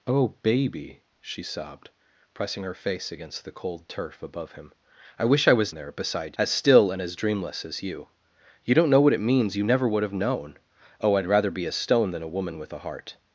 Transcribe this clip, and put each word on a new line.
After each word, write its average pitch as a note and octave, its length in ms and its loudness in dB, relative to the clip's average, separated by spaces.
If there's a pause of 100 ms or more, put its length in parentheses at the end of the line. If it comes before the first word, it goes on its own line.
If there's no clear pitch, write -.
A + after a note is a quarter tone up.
"Oh, C3 220 2 (120)
Baby," A2+ 640 -2 (160)
she - 240 -14
sobbed, D2 480 -12 (420)
pressing G2+ 300 -6
her F#2 100 -6
face - 380 -6
against D#2+ 340 -14
the F#2 60 -10
cold F2 360 -10
turf - 360 -10
above E2 300 -10
him, D2+ 200 -18 (460)
"I G#2 60 0
wish C3+ 220 4
I D3 60 8
was A2 220 2
there D2 180 -10
beside - 460 -8
as G#2+ 120 0
still A#2+ 400 6
and F#2 120 -4
as F2 140 -6
dreamless G2+ 500 -4
as D#2+ 160 -10
you! E2+ 260 -8 (560)
You A#2+ 100 0
don't D#3 160 4
know C3+ 120 6
what C#3+ 120 6
it E2+ 60 -2
means A2+ 360 2
you G2+ 80 0
never B2 260 2
would G#2 140 0
have G2 100 -6
known! F#2+ 440 -4 (440)
Oh, G#2 140 4
I'd F#2+ 100 0
rather G2+ 240 4
be E2+ 160 -6
a D#2 60 -4
stone A#2 400 0
than E2 100 -6
a D#2+ 120 -8
woman F2+ 240 -4
with D#2 140 -12
a D#2 60 -10
heart!" D2+ 400 -12 (160)